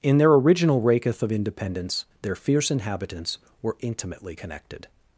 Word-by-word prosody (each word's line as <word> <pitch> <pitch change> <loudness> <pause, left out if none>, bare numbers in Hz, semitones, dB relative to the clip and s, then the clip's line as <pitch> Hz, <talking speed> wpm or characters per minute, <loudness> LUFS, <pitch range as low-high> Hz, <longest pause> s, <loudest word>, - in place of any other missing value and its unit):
In 140 -1 +4
their 155 +1 +7
original 155 -1 +5
raketh 120 0 +1
of 110 - -2
independence, 100 -4 -4 0.2
their - - -3
fierce 145 +1 0
inhabitants 100 - -5 0.2
were 110 0 -5
intimately 110 -8 -8
connected. - - -14
120 Hz, 140 wpm, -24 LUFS, 100-140 Hz, 0.2 s, their